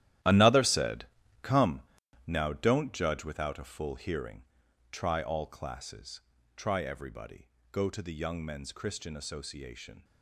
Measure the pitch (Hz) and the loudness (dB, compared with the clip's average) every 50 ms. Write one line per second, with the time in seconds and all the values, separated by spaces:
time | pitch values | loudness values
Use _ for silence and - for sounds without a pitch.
0 | _ _ _ _ _ 87 98 101 107 117 127 139 123 - - 78 65 57 57 58 | _ _ _ _ _ 8 10 10 10 10 10 8 6 6 2 2 0 -2 -2 -6
1 | - - _ _ _ - - - - - 131 139 127 90 69 65 - _ _ - | -10 -16 _ _ _ -20 -20 -16 -4 2 4 4 4 4 2 -4 -12 _ _ -20
2 | _ _ - - - - 82 80 76 76 73 71 - 113 127 147 156 120 - - | _ _ -20 -16 -8 -2 -2 0 0 0 -4 2 2 4 4 4 0 -4 -4 0
3 | 90 80 76 71 - 78 76 - 76 76 69 - 71 - - - 76 73 67 64 | 0 0 0 -2 -4 -10 -6 -4 -4 -4 -4 -6 -12 -14 -8 -6 -6 -6 -6 -6
4 | - 98 85 73 62 58 50 50 - _ _ _ _ _ _ _ _ _ - - | -4 -4 -4 -4 -4 -8 -12 -16 -20 _ _ _ _ _ _ _ _ _ -10 -4
5 | - 87 82 82 64 69 80 80 76 - - - - 69 62 60 - - - 53 | -2 0 0 0 -2 -2 -4 -4 -4 -8 -10 -10 -10 -8 -8 -10 -12 -14 -14 -14
6 | - - - - _ _ _ _ _ _ _ - - 110 98 92 78 67 71 - | -16 -16 -18 -18 _ _ _ _ _ _ _ -6 -4 -2 0 0 -2 -4 -6 -8
7 | 71 65 55 57 53 - 50 50 - _ _ _ _ _ - 101 98 98 - - | -10 -12 -10 -10 -12 -12 -14 -18 -20 _ _ _ _ _ -2 0 0 0 -2 -6
8 | 87 87 80 76 80 80 85 85 80 78 73 71 69 - - - - 107 - - | -8 -8 -6 -4 -4 -4 -4 -4 -6 -6 -8 -8 -10 -12 -12 -6 -6 -6 -6 -6
9 | - 85 76 73 - - 80 73 69 - - 71 67 62 58 - - - 55 50 | -10 -10 -10 -10 -10 -10 -10 -10 -10 -10 -12 -12 -14 -14 -14 -16 -16 -18 -18 -20
10 | - _ _ _ | -20 _ _ _